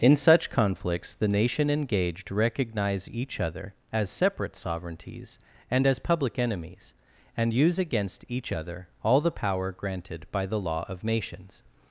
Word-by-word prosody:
In 130 +5 +9
such 160 +3 +7
conflicts 95 -6 0
the 105 - 0
nation 120 +9 +2
engaged 95 - -1
recognize 105 -3 0
each 125 +3 -5
other 90 +4 -4 0.2
as 110 -3 +1
separate - - +1
sovereignties 85 0 -7 0.3
and 130 +1 +3
as 135 -2 +4
public 140 -7 0
enemies, 100 -10 -4 0.4
and 115 0 +1
use 155 +8 +4
against 115 - -1
each 125 0 -4
other 85 +2 -6 0.2
all 130 +6 +5
the 170 - +3
power 95 - -2
granted 95 -4 -7
by 95 -1 -1
the 110 +2 -1
law 80 -3 -3
of 95 +1 -8
nations. 110 -4 -4
105 Hz, 150 wpm, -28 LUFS, 95-125 Hz, 0.4 s, In